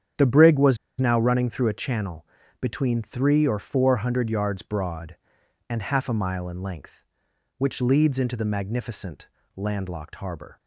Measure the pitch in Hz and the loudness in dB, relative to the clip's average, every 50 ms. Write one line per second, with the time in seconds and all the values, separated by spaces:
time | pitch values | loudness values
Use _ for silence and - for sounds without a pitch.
0 | _ _ _ - 139 127 117 147 160 165 156 135 139 139 123 - _ _ _ - | _ _ _ 2 2 6 8 8 8 8 8 6 4 4 4 2 _ _ _ -2
1 | 131 123 120 117 113 120 123 123 123 120 - - 127 110 104 - - - 123 110 | 0 2 2 2 2 2 2 2 0 -2 -2 0 0 0 0 -2 -4 -4 -4 -4
2 | 101 92 85 78 _ _ _ _ _ _ _ _ - 120 - - 139 123 120 117 | -4 -6 -8 -10 _ _ _ _ _ _ _ _ -6 -6 -4 -2 -2 -2 -2 -2
3 | 110 - - 120 131 143 147 151 151 135 107 101 - - - 131 131 131 127 107 | -4 -6 -4 -2 0 2 2 2 2 0 0 -2 -6 -4 0 2 2 2 2 2
4 | 104 123 120 123 120 110 110 104 104 104 101 92 - _ 107 101 95 90 82 80 | 0 -2 0 0 -2 0 0 0 0 -2 -4 -6 -6 _ -4 -2 -2 -2 -4 -8
5 | 82 80 80 _ _ _ _ _ _ _ _ _ _ _ 120 113 101 - 143 135 | -10 -12 -16 _ _ _ _ _ _ _ _ _ _ _ -6 -6 -4 -2 -2 -2
6 | - - 117 107 98 92 92 92 90 90 87 90 95 98 90 76 71 - - - | -2 -2 -2 -2 -2 -2 -2 -4 -6 -6 -8 -6 -6 -6 -8 -10 -12 -18 -20 -20
7 | _ _ _ _ _ _ _ _ _ _ _ _ 135 135 - - 127 120 135 151 | _ _ _ _ _ _ _ _ _ _ _ _ -4 -4 -2 0 2 2 4 4
8 | 156 151 131 131 127 120 123 107 110 107 104 101 98 98 113 123 - - 110 - | 4 2 2 0 -2 -2 -2 -2 -2 -2 -2 -2 -4 -4 -4 -6 -4 -4 -6 -6
9 | - - - - - _ _ _ _ _ _ 95 101 104 104 101 95 90 87 78 | -6 -8 -10 -12 -18 _ _ _ _ _ _ -6 -4 -2 -2 -2 -4 -6 -6 -8
10 | 76 - - - 98 92 87 78 - - - _ _ | -8 -12 -12 -10 -8 -8 -8 -8 -12 -20 -20 _ _